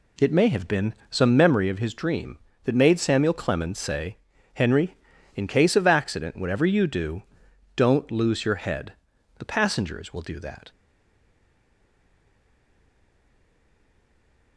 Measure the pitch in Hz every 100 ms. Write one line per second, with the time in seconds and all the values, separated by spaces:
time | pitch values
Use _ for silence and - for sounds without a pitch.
0 | _ - 139 160 226 107 92 101 107 -
1 | _ - 123 127 175 117 95 98 113 -
2 | 165 123 - - _ _ - 120 143 175
3 | - 135 151 170 - 90 80 101 - 73
4 | 82 - _ _ _ - 120 135 180 _
5 | _ _ _ - 98 127 170 202 180 156
6 | - 90 80 - 90 104 170 208 175 92
7 | 78 87 - _ _ _ _ - 123 143
8 | - 113 117 110 107 101 - 71 - _
9 | _ _ _ _ - - 202 - 87 -
10 | - 87 - 82 71 - - _ _ _
11 | _ _ _ _ _ _ _ _ _ _
12 | _ _ _ _ _ _ _ _ _ _
13 | _ _ _ _ _ _ _ _ _ _
14 | _ _ _ _ _